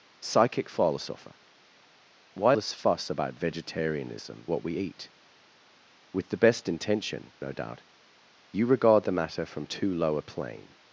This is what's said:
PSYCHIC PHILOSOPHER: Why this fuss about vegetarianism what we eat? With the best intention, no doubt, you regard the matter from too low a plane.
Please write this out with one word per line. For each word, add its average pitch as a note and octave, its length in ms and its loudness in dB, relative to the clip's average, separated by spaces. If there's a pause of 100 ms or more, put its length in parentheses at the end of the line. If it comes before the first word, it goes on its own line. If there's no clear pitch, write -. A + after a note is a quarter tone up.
(200)
PSYCHIC - 480 2
PHILOSOPHER: - 680 -2 (960)
Why A2+ 220 4
this A2 200 -2
fuss - 360 0
about C#2 300 -4
vegetarianism D2+ 1080 -6
what D#2 160 -2
we E2 120 -4
eat? - 360 -8 (1000)
With F#2 180 -4
the G2 80 -4
best A#2 300 4
intention, - 640 -4 (100)
no C#2 100 -8
doubt, A#1+ 300 -10 (680)
you G#2+ 140 0
regard A2+ 380 6
the G2 80 0
matter E2 340 -2
from D2+ 200 -10
too G2 280 -2
low D#2+ 220 2
a D2 60 -2
plane. G#1+ 520 -12 (180)